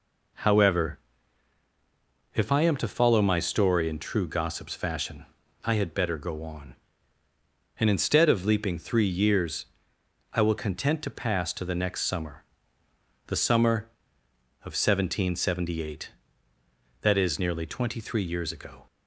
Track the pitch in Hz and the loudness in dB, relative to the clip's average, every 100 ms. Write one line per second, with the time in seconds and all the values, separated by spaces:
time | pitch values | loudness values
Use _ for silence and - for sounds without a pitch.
0 | _ _ _ - 107 104 101 87 78 73 | _ _ _ -2 4 6 6 4 -2 -6
1 | _ _ _ _ _ _ _ _ _ _ | _ _ _ _ _ _ _ _ _ _
2 | _ _ _ 123 104 143 165 139 110 - | _ _ _ -2 0 2 2 0 -4 2
3 | 123 113 98 87 - - 98 87 82 78 | 4 4 4 2 0 2 2 2 0 -4
4 | - 110 82 85 82 - 71 - 87 80 | -4 -2 -2 -2 -4 -6 -12 -6 -6 -4
5 | - 73 - _ _ _ - 110 92 - | -8 -10 -16 _ _ _ -2 0 0 -2
6 | 87 78 87 78 80 78 69 62 _ _ | -2 -2 -6 -6 -8 -10 -14 -18 _ _
7 | _ _ _ _ _ _ _ - 113 98 | _ _ _ _ _ _ _ 0 2 2
8 | - 151 160 104 95 107 104 87 - 117 | 4 4 6 4 2 0 0 -4 0 0
9 | 101 90 104 101 85 - - _ _ _ | 2 2 2 2 0 -6 -12 _ _ _
10 | _ _ _ - 107 107 107 92 139 156 | _ _ _ 0 2 0 -2 -2 -2 -2
11 | 123 - 120 95 87 - 90 87 90 - | -6 -6 -2 -2 -2 -6 -4 -2 -2 -4
12 | - 87 78 73 _ _ _ _ _ _ | -4 -4 -6 -12 _ _ _ _ _ _
13 | _ _ - 92 - 117 117 113 - _ | _ _ -6 -4 2 4 4 2 -4 _
14 | _ _ _ _ _ _ 80 - - 95 | _ _ _ _ _ _ -10 -2 2 2
15 | 92 - 92 85 - 90 85 82 78 76 | 0 0 -2 -2 -2 -2 -2 -4 -6 -8
16 | - _ _ _ _ _ _ _ _ _ | -14 _ _ _ _ _ _ _ _ _
17 | 107 98 92 78 90 82 80 - 120 120 | 2 2 2 0 -2 -2 -6 -4 -4 -4
18 | - 110 92 87 85 80 - - - _ | -4 -4 -2 -4 -6 -8 -14 -18 -20 _